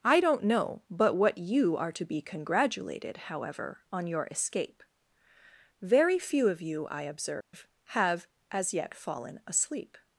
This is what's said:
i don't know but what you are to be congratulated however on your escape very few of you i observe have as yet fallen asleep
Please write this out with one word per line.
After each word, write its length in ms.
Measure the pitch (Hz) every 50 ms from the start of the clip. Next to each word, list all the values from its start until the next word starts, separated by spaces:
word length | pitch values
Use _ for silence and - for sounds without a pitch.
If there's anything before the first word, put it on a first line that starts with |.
| -
i 160 | 233 294
don't 260 | 349 349 330 294 - -
know 400 | 208 240 220 - - - - _ _
but 280 | 180 170 220 208 -
what 200 | 180 202 214 -
you 380 | - 175 175 226 285 262 175 160
are 160 | - 165 170
to 140 | 160 - 175
be 160 | - 156 151
congratulated 960 | - - - 156 151 - 170 208 285 247 - - - 90 73 - - - -
however 600 | - - - 165 - - - - - - - - - _ _
on 160 | - 185 175
your 200 | 170 165 160 139 -
escape 500 | - - - - - 196 - - _ _ - _ _ _ _ _ _ _ _ _ _ _ - - - - _ _ _ _
very 360 | 196 180 226 269 320 349 370
few 300 | 359 - - - 285 254
of 140 | 202 175 160
you 240 | 175 160 156 151 151
i 140 | - - 147
observe 680 | 147 143 151 - - - 147 - - _ - - - _ _ _ _
have 400 | - - 233 196 180 175 170 - _ _ _ _ _
as 240 | - 196 185 - -
yet 200 | 170 - - -
fallen 480 | - - - 147 123 123 - 143 - _
asleep 520 | - 175 - - - 302 269 - _ - - _ _ _